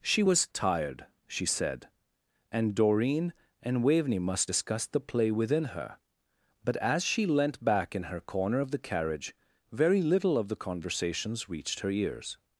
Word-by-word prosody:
She 215 - +3
was 185 -3 +5
tired, - - -2 0.2
she - - -4
said, - - -1 0.6
and 110 -2 0
Doreen 125 +11 +3 0.3
and 125 0 -1
Waveney 140 - +3
must 95 +1 0
discuss 110 +4 0
the 145 - -1
play 115 -4 +1
within 115 +9 +1
her; 125 - -9 0.7
but - - -1
as 165 +3 +1
she 220 +2 +2
leant 145 -4 +1
back 100 -3 +1
in 95 -3 -4
her 85 0 -7
corner 95 +8 -1
of 140 -1 -2
the 145 - -1
carriage, 80 - -4 0.4
very 170 - +4
little 180 +1 +3
of 110 - -1
the 110 - -2
conversations 90 +4 -4
reached 80 -6 -5
her 100 - -3
ears. 100 +1 -3
115 Hz, 160 wpm, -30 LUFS, 95-150 Hz, 0.7 s, was